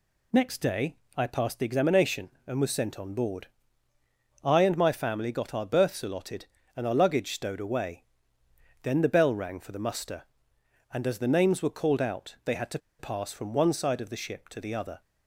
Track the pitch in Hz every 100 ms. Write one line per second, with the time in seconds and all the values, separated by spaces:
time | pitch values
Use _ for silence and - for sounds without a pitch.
0 | _ _ _ 247 254 - 131 95 151 -
1 | _ - 123 - 117 - 120 127 147 190
2 | 170 - 95 _ - 131 135 - 113 -
3 | 98 104 117 92 - _ _ _ _ _
4 | _ _ _ _ 139 156 190 165 170 -
5 | 123 107 117 120 117 113 101 156 185 -
6 | 101 95 - 107 - _ _ - 120 123
7 | 185 143 104 - 104 95 101 123 92 87
8 | _ _ _ _ _ _ _ _ 123 143
9 | 156 170 156 107 92 92 - 98 110 -
10 | - 85 - _ _ _ _ _ _ 123
11 | 127 113 120 160 185 185 151 - 160 135
12 | 123 98 - - - 113 117 - _ _
13 | - 104 101 - 107 120 170 151 147 123
14 | 107 117 - 98 _ - 107 110 98 82
15 | _ _